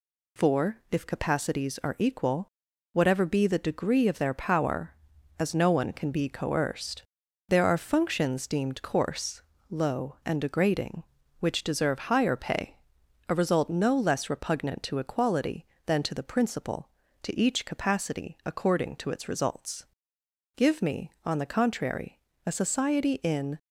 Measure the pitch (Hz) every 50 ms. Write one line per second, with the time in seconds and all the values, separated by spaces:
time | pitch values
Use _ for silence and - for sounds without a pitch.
0 | _ _ _ _ _ _ _ - 170 151 135 139 151 202 220 - _ _ - 165
1 | - - 180 - - 170 147 143 - - 151 139 139 135 - - - 151 - -
2 | 208 262 262 - - 127 131 160 196 _ _ _ _ _ _ _ _ _ _ 175
3 | 170 180 190 190 185 160 - 202 202 190 185 165 - 160 156 - 175 196 254 269
4 | 247 208 160 - 147 135 131 - - - 185 160 143 135 69 78 - - - _
5 | - _ - - - _ _ - 170 - - 160 170 180 175 147 123 - - -
6 | - 147 139 147 143 131 - - 139 131 143 151 147 - - - - - - -
7 | - _ _ _ _ _ _ _ _ - 180 180 180 185 175 165 - - - 311
8 | 339 330 - - 160 131 127 131 - - - 147 135 135 131 - - - - 180
9 | 139 - - - - - - - _ _ _ _ _ _ 175 156 160 147 127 131
10 | 131 139 - _ _ - 165 147 143 139 - 160 180 202 190 - - - - 170
11 | - _ _ _ _ _ _ - - 170 - - - - 151 - 156 143 135 131
12 | - - 226 262 262 180 127 - - - - - - - - _ _ _ _ _
13 | _ _ _ _ _ - 175 165 175 - 180 160 147 - 170 175 196 240 269 277
14 | 226 175 143 131 - - 151 - - - 165 139 - 139 135 - - - 147 135
15 | 131 - - - 247 240 185 143 - - - 165 - _ _ _ _ - 160 147
16 | 143 - - 139 135 - - 247 240 - - 151 _ - - - - _ _ _
17 | _ _ _ _ - - - - 220 247 247 - - - 170 - - 196 202 196
18 | - - - - - - - _ _ 185 - - - 190 180 165 - - 143 -
19 | - 139 - - - - - - 139 127 - - _ - - - - _ _ _
20 | _ _ _ _ _ _ _ _ _ _ _ - 233 302 311 - 202 156 117 -
21 | 175 - _ _ _ 165 160 151 139 - - 220 240 240 - - - 127 - -
22 | - - _ _ _ _ _ _ _ 180 - - 196 - - - 269 285 294 285
23 | 269 277 269 - - 165 156 143 139 139 147 - _ _